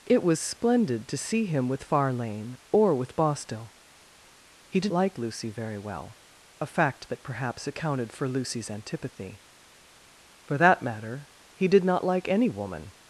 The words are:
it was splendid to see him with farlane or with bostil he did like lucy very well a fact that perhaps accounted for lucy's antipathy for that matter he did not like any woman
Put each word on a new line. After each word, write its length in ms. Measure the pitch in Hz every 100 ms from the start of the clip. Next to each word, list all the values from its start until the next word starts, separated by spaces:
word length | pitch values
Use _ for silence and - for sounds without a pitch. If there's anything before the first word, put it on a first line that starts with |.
it 180 | - 247
was 160 | 175 160
splendid 680 | - - 233 247 185 117 117
to 100 | 143
see 280 | - 226
him 240 | 208 147 127
with 180 | 131 -
farlane 680 | 151 135 123 113 107 110 127 -
or 240 | 208 214
with 200 | 135 127
bostil 580 | - 156 143 - 110 110 - - - - - - - - - -
he 120 | 190
did 120 | 202
like 280 | 175 190 -
lucy 320 | 117 - 113
very 300 | 107 110 104
well 400 | 101 85 73 - - - - -
a 60 | 151
fact 420 | - 147 - -
that 140 | 120
perhaps 440 | - 117 127 - -
accounted 460 | - 160 135 113
for 160 | - 135
lucy's 420 | 131 123 120 107
antipathy 720 | 104 - 160 123 - 95 101 - - - - - - - - - - -
for 100 | 143
that 260 | 175 -
matter 480 | 127 107 110 131 147 - -
he 140 | - 190
did 160 | 196
not 200 | 185 180
like 220 | 180 185 -
any 220 | 196 247
woman 440 | 98 190 190 101 -